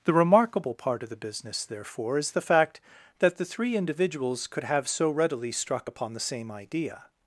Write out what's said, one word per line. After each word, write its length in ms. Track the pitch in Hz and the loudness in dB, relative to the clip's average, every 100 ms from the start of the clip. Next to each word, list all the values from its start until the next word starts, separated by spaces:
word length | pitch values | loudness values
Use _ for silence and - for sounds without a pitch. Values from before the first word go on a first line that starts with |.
The 80 | - | 4
remarkable 600 | 165 170 208 226 202 143 | 4 8 6 6 -2 -6
part 300 | 117 135 120 | -4 -4 -4
of 80 | 113 | -6
the 60 | 107 | -10
business, 500 | 110 104 113 101 - | -10 -10 -10 -10 -10
therefore, 520 | 104 101 - 117 143 | -10 -10 -6 -2 -2
is 140 | 147 | -2
the 100 | 180 | -4
fact, 380 | - 165 156 - _ - - _ | 4 4 4 -2 _ -20 -20 _
that 180 | 180 175 | 2 2
the 80 | |
three 320 | 175 - 240 220 | -8 -4 -2 0
individuals 720 | 175 151 185 156 127 123 - | -2 0 -2 0 -2 -2 -6
could 160 | - | -8
have 240 | 123 143 135 | 0 0 0
so 220 | - 160 | 0 0
readily 420 | 151 165 131 120 | 2 0 0 -6
struck 380 | 117 - 131 - | -6 -4 -4 -4
upon 260 | - 113 | -8 -8
the 60 | 113 | -6
same 320 | - 123 113 | -6 -8 -10
idea. 560 | 104 101 160 143 - - _ | -12 -6 -6 -6 -8 -20 _